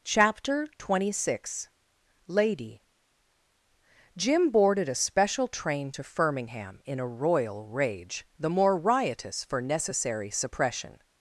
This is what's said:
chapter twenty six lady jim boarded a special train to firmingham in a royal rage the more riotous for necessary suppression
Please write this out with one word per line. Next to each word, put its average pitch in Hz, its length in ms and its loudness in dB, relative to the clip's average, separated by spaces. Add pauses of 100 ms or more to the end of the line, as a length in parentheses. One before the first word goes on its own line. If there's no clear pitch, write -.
chapter 226 600 2 (140)
twenty 190 600 0
six - 300 -12 (580)
lady 170 580 -2 (1300)
jim 285 340 4
boarded 202 380 6
a 127 80 -4
special 208 540 2
train 143 420 -4
to 135 140 -10
firmingham 120 840 -2
in 135 140 -4
a 127 80 -4
royal 120 580 0
rage 107 640 -4 (120)
the 160 120 -2
more 190 260 4
riotous 165 680 -2
for - 160 -4
necessary 127 680 -2
suppression - 720 -4 (200)